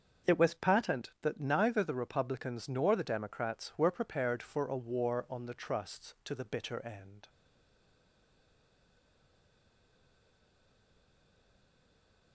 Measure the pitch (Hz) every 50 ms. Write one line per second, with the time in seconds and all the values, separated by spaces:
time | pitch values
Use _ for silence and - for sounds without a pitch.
0 | _ _ _ _ _ - 175 165 170 165 - _ - 185 190 226 - - 151 123
1 | 110 - - _ - 151 - - 147 135 143 165 208 247 226 226 185 151 135 127
2 | 120 - - 143 131 123 135 120 - 131 120 117 - - 127 127 143 185 214 196
3 | 147 - 117 107 107 104 - - 120 113 113 - - - - - 151 175 - -
4 | 240 - - 147 127 120 120 117 - - - 147 143 139 139 127 120 117 123 123
5 | 123 120 120 123 123 - 131 120 120 120 110 - - - 135 110 98 - - -
6 | - - - _ _ - 139 117 127 - - 117 - - 123 113 120 120 107 98
7 | 98 98 101 104 - _ _ _ _ _ _ _ _ _ _ _ _ _ _ _
8 | _ _ _ _ _ _ _ _ _ _ _ _ _ _ _ _ _ _ _ _
9 | _ _ _ _ _ _ _ _ _ _ _ _ _ _ _ _ _ _ _ _
10 | _ _ _ _ _ _ _ _ _ _ _ _ _ _ _ _ _ _ _ _
11 | _ _ _ _ _ _ _ _ _ _ _ _ _ _ _ _ _ _ _ _
12 | _ _ _ _ _ _